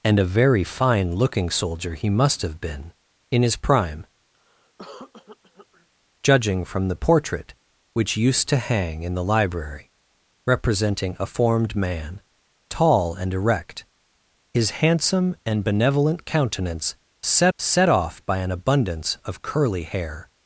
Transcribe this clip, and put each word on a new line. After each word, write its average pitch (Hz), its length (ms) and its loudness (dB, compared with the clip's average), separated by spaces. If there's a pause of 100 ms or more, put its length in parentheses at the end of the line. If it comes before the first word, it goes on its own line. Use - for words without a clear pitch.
And 107 140 6
a 98 80 4
very 110 380 4
fine 98 520 0
looking 95 360 0
soldier 85 420 -4
he 104 160 -4
must 123 320 2
have 78 180 -6
been 76 320 -10 (380)
in 123 140 2
his 117 120 0
prime, 87 520 -2 (2250)
judging 107 400 2
from 95 240 -2
the 90 80 0
portrait - 580 0 (400)
which 113 240 -2
used 123 320 2
to 143 80 2
hang 87 460 -2
in 90 120 -4
the 90 100 -2
library, 87 680 -2 (560)
representing 104 720 0
a 95 80 -2
formed 113 500 0
man, 90 460 -4 (480)
tall 104 460 2
and 92 180 -2
erect, 95 540 -2 (680)
his 113 300 0
handsome 175 520 2 (120)
and 107 180 0
benevolent 139 640 2
countenance 90 680 -2 (260)
set - 360 2
set 180 320 2
off 90 360 0
by 95 120 0
an 92 160 -2
abundance 90 720 0
of - 180 -8
curly 110 400 -2
hair. 80 460 -8 (160)